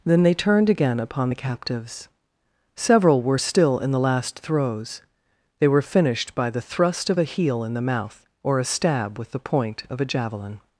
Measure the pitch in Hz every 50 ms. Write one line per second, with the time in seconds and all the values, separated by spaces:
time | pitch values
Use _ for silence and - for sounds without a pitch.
0 | _ 165 170 170 175 175 175 - - 202 208 208 214 208 202 - 151 127 120 117
1 | 113 - - 139 127 123 123 - - 127 123 - - - 127 117 113 117 - -
2 | - _ _ _ _ _ _ _ _ _ _ _ _ _ _ - - - 233 220
3 | 185 170 143 127 120 131 135 131 - - - 202 170 143 127 - - 135 135 131
4 | 127 131 131 127 120 - - - - - 160 151 139 123 110 107 110 - - -
5 | _ _ _ _ _ _ _ _ _ _ _ _ 151 143 139 143 131 - - 196
6 | 170 135 117 - - - _ 135 123 120 117 123 - - - - 175 175 170 -
7 | - - 190 175 165 143 - - 175 143 123 117 113 113 117 120 123 131 127 117
8 | 101 107 - _ _ _ _ _ - 139 135 131 123 - - - - 175 147 123
9 | 107 104 107 117 117 _ - 131 _ - - 143 117 110 107 - - _ 131 127
10 | 139 127 - 135 117 113 110 101 101 101 101 98 _ _ _